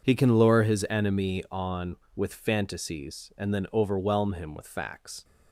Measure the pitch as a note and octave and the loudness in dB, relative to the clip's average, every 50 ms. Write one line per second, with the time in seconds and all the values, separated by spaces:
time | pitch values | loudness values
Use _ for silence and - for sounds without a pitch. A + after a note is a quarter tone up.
0 | - C3+ B2+ - C#3 B2 A#2 A2 A2+ A2+ A2+ A2+ G#2+ G#2+ G#2+ G2 F#2+ - G#2+ G#2+ | 2 0 2 4 4 6 6 8 8 8 6 6 4 2 0 0 -2 -2 -2 0
1 | G#2 G2+ G2 G2 F#2+ F#2+ F#2 F#2 - - - F#2+ F#2 F#2 F2+ F2+ F2+ F2+ F2 _ | 0 0 0 0 0 -2 -4 -4 -6 -8 -8 -6 -4 -4 -4 -4 -6 -8 -10 _
2 | _ _ _ G#2 G2+ - - - - - A2 G#2 G2+ - - F2 - - E2+ D2+ | _ _ _ -4 -4 -4 -4 -6 -2 -2 0 0 -2 -4 -6 -10 -8 -8 -8 -8
3 | C#2 D#2+ - - - - _ - G2+ G2+ G2+ G2+ F#2 - - A2 G#2+ G2 G2+ F#2+ | -8 -12 -14 -16 -18 -20 _ -6 -4 -2 -2 -2 -4 -2 0 0 0 0 0 -2
4 | F#2 G#2 G#2 G#2 G#2 G2+ F#2+ E2+ F2 D#2 D2+ - - - - - C#2+ - - - | 0 0 0 2 0 -2 -4 -6 -8 -10 -12 -12 -14 -10 -10 -8 -8 -8 -12 -16
5 | _ - - - - _ _ _ _ _ | _ -18 -18 -18 -18 _ _ _ _ _